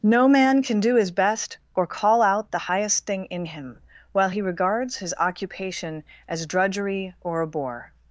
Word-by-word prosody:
No 235 Hz, +4 st, +6 dB
man 270 Hz, 0 st, +6 dB
can 235 Hz, -5 st, 0 dB
do 235 Hz, +4 st, +3 dB
his 210 Hz, -6 st, +3 dB
best, 200 Hz, +4 st, 0 dB, 0.2 s
or 185 Hz, -1 st, +2 dB
call 220 Hz, +7 st, +3 dB
out 205 Hz, +1 st, +2 dB
the 175 Hz, 0 st, -4 dB
highest 200 Hz, +3 st, +2 dB
thing 195 Hz, -2 st, -4 dB
in 175 Hz, -1 st, -6 dB
him, 145 Hz, -7 st, -13 dB, 0.3 s
while 195 Hz, -1 st, +3 dB
he 205 Hz, +3 st, -4 dB
regards 190 Hz, +8 st, -1 dB
his 185 Hz, -3 st, -5 dB
occupation 180 Hz, -3 st, -4 dB, 0.3 s
as 165 Hz, -1 st, -4 dB
drudgery 190 Hz, +2 st, -1 dB
or 170 Hz, -2 st, -3 dB
a 165 Hz, -, -1 dB
bore. 135 Hz, -, -8 dB
190 Hz, 180 wpm, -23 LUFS, 175-210 Hz, 0.3 s, No